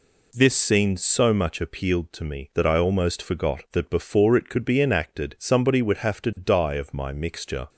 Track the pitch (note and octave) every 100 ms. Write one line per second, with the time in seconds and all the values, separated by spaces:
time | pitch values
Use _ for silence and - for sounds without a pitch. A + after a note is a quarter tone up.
0 | _ _ _ A#2+ C3 - - G#2 G2+ F2+
1 | - - A#2+ G#2+ E2+ - D#2+ - F#2 F2
2 | E2 - D#2 C#2 C2+ - D#2+ D#2+ F2+ G2
3 | F2 - - F2+ E2 C2+ - F2+ E2+ F2
4 | - G#2 G#2 A#2+ - B2+ A#2 B2+ C#3+ F2+
5 | D2 - D2 - - B2+ B2+ C3 A2 G2
6 | A2 - A#2 G2+ F#2 F#2+ D#2 D2 C#2 C#2
7 | C2+ C#2+ D#2+ - - C2+ C2